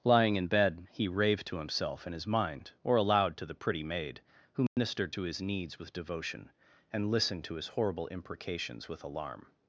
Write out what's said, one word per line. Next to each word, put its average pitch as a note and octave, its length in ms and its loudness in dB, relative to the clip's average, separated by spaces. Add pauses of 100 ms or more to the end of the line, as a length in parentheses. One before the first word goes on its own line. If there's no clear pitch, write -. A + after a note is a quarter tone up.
Lying A2+ 320 8
in F#2 120 0
bed F#2 440 4
he G#2+ 160 0
raved G2+ 400 2
to F#2 100 -6
himself D2+ 500 -4
in F2 60 -6
his E2 120 -8
mind G2+ 460 -2 (120)
or B2+ 120 4
aloud G2+ 420 4
to - 80 -6
the D#2 80 -10
pretty D#2+ 300 -2
maid D#2 380 -4 (320)
who C3+ 100 2
ministered A2 500 0
to G2 120 -4
his E2+ 180 -4
needs F#2+ 360 -4
with D#2+ 140 -12
devotion E2+ 600 -8 (380)
and G#2 220 -2
listened G2+ 320 0
to E2+ 120 -8
his D#2+ 120 -8
horrible F2+ 400 -2
imprecations E2+ 800 -8
with E2 160 -10
alarm. C#2+ 460 -8 (180)